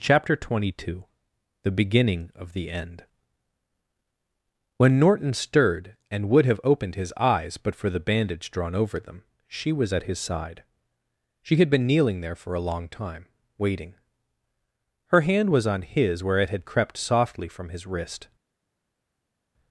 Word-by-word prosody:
CHAPTER 150 Hz, +4 st, +4 dB
twenty 105 Hz, -8 st, -4 dB
two 90 Hz, +3 st, -9 dB, 0.6 s
THE -, -, -1 dB
BEGINNING 100 Hz, -3 st, +1 dB
OF 90 Hz, -2 st, -16 dB
THE 90 Hz, -3 st, -7 dB
END 85 Hz, 0 st, -9 dB, 1.7 s
When 130 Hz, +1 st, +7 dB
Norton 155 Hz, -1 st, +5 dB
stirred 100 Hz, -3 st, +1 dB
and 105 Hz, -1 st, -4 dB
would 140 Hz, +5 st, +6 dB
have 115 Hz, -5 st, +2 dB
opened 125 Hz, -9 st, +1 dB
his 95 Hz, -3 st, -6 dB
eyes -, -, +1 dB
but -, -, -5 dB
for 100 Hz, -, -3 dB
the 90 Hz, -, -3 dB
bandage 95 Hz, -1 st, -2 dB
drawn 90 Hz, -1 st, -5 dB
over 105 Hz, +2 st, -1 dB
them, 90 Hz, +5 st, -20 dB, 0.2 s
she 155 Hz, -, -4 dB
was 130 Hz, -10 st, -1 dB
at 90 Hz, -, -3 dB
his 95 Hz, -, -4 dB
side. 80 Hz, -1 st, -7 dB, 0.8 s
She 160 Hz, -, +2 dB
had 180 Hz, -3 st, +6 dB
been 140 Hz, -3 st, +3 dB
kneeling 130 Hz, -, +2 dB
there 85 Hz, 0 st, -8 dB
for 90 Hz, -, -8 dB
a 85 Hz, 0 st, -4 dB
long 85 Hz, 0 st, -5 dB
time, 90 Hz, -4 st, -11 dB, 0.3 s
waiting. 95 Hz, -4 st, -3 dB, 1.2 s
Her 175 Hz, 0 st, +7 dB
hand 195 Hz, +4 st, +2 dB
was 125 Hz, -8 st, +3 dB
on 100 Hz, -2 st, -1 dB
his 85 Hz, +1 st, -1 dB
where 95 Hz, 0 st, +1 dB
it 100 Hz, 0 st, +1 dB
had 100 Hz, -4 st, -6 dB
crept -, -, -1 dB
softly 120 Hz, -8 st, 0 dB
from 90 Hz, -2 st, -13 dB
his 85 Hz, +2 st, -12 dB
wrist. 90 Hz, -3 st, -8 dB
100 Hz, 160 wpm, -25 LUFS, 90-125 Hz, 1.7 s, When